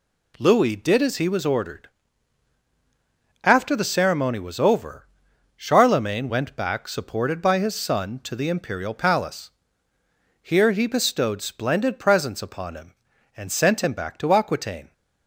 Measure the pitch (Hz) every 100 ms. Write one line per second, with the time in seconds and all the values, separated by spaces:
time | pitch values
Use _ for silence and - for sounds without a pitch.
0 | _ _ _ _ 135 233 131 104 143 233
1 | 277 - 165 190 147 131 90 73 - _
2 | _ _ _ _ _ _ _ _ _ _
3 | _ _ _ _ 156 254 - 277 180 -
4 | 190 160 131 117 90 87 165 208 - -
5 | _ _ _ _ _ _ - 165 247 175
6 | 104 104 127 117 143 - 92 107 - -
7 | - 110 127 160 185 185 208 - - 117
8 | 95 127 - 117 147 175 - 95 98 110
9 | 180 165 82 - - _ _ _ _ _
10 | _ _ _ _ - 170 226 196 233 247
11 | - - 117 101 - - 113 170 262 -
12 | - 196 143 98 92 - 90 80 80 _
13 | _ _ _ - 98 - 165 214 170 107
14 | 80 - 151 202 208 156 110 82 69 _
15 | _ _